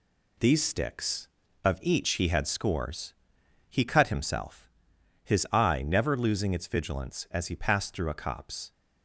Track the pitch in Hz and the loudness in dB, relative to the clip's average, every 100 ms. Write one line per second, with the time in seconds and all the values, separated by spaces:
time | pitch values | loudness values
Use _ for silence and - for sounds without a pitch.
0 | _ _ _ _ 117 156 - - 60 - | _ _ _ _ 4 4 0 -4 -6 -6
1 | - - - _ _ _ 98 90 170 151 | -8 -8 -12 _ _ _ 0 2 0 0
2 | - - 90 82 71 - 110 78 62 - | 0 0 2 2 0 -2 0 0 -4 -8
3 | - _ _ _ _ _ _ - - 160 | -14 _ _ _ _ _ _ -2 2 4
4 | 143 71 - 55 - - - _ _ _ | 4 0 -4 -6 -8 -16 -20 _ _ _
5 | _ _ - 101 - 107 104 69 71 92 | _ _ 0 0 4 4 4 2 2 2
6 | 139 135 117 101 101 87 - 87 - 69 | 2 0 0 2 0 -2 0 -2 -2 -6
7 | 65 - - 87 - 87 - 101 - - | -6 -10 -6 -4 -4 -4 0 0 -2 -4
8 | 80 76 - 58 - - - _ _ _ | -4 -4 -6 -6 -10 -14 -14 _ _ _